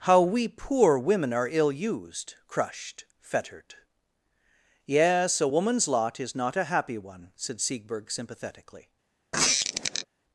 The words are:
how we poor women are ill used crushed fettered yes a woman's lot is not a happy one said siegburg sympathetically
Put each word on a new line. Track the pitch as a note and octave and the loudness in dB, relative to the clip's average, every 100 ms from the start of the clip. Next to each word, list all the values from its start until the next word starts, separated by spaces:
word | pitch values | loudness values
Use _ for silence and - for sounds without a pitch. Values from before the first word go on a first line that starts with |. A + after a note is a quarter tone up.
how | - F#3 | 6 6
we | F3+ A#3+ A3+ | 6 0 -2
poor | - - C4+ G3 C3+ | -6 -4 4 6 6
women | C3+ G#3 C3+ | 2 0 0
are | A#2+ B2 | 0 0
ill | D#3+ D3+ | 2 2
used | C#3 A3 C#3 E2+ - - - _ | 0 -4 -4 -8 -12 -12 -18 _
crushed | - G#2+ - - - - _ | -4 -4 -6 -14 -16 -20 _
fettered | - A#2+ - E2+ _ - _ _ _ _ _ _ _ _ _ _ - | -6 -6 -6 -18 _ -20 _ _ _ _ _ _ _ _ _ _ 0
yes | C#3 E3+ F3+ F3+ - | 4 4 4 2 0
a | |
woman's | C#3+ D3 G#3 B3 D3+ | 2 2 2 0 2
lot | B2 A2+ - | 0 0 -4
is | B2 | -8
not | C3 B2 | -4 -2
a | F#3 | -2
happy | D#3 C#3 C#3+ A2+ | 0 -2 -2 -10
one | F#2+ F#2 F2+ | -10 -18 -20
said | - - A2 | -12 -10 -6
siegburg | - B2+ G#2+ A2 G#2 | -6 -6 -6 -10 -8
sympathetically | - A#2 A#2 G#2+ - - F2+ - _ _ _ _ - - - - - - - - _ _ | -10 -10 -12 -14 -14 -20 -20 -20 _ _ _ _ 0 2 2 -2 -4 -6 -6 -10 _ _